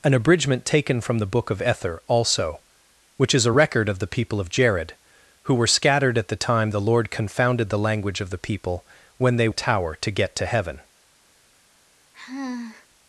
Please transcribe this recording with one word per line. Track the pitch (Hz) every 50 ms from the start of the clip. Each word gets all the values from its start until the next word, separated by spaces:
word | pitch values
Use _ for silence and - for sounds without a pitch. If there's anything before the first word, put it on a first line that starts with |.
| -
An | 147 135
abridgment | 127 110 151 175 170 - 143 135 120 -
taken | - - 151 139 - 135 120
from | - - 120 113
the | 107
Book | 98 - 120 - -
of | 107 98
Ether | - 120 113 - - 90 82 - _
also; | - 123 117 113 - - - 95 80 76 - _ _ _ _ _ _ _ _ _ _ _
which | - 135 - -
is | 135 110
a | 120
record | 113 139 156 - - 117 110 104
of | 98 92
the | 107
people | - - - 113 - 113 101
of | 95 87
Jared; | - - 127 117 101 85 80 80 - _ _ _ _ _ _ _ _ _
who | _ - 135
were | 120 120
scattered | 110 - - - 147 139 143 139 127 117
at | 117 107 -
the | 107
time | - - - 120 113 110 107
the | 104 104
Lord | 101 113 117 120 113 -
confounded | - - 113 98 - - 123 123 123 117 113 95
the | 107 101
language | 104 110 110 107 98 101 90 -
of | 104 90
the | 92 87
people | - - 107 92 - 90 87 87 _ _ - - - _ _
when | _ 127 123 123
they | 117 117 110
a |
tower | 101 - - 135 117 101 87 80 76
to | - - 113
get | 101 - 101 - _
to | - 98
Heaven. | - 120 113 92 85 69 - - _ _ _ _ _ _ _ _ _ _ _ _ _ _ _ _ _ _ _ _ _ _ _ _ _ _ - - - 254 277 269 254 247 240 233 226 220 - _ _ _ _ _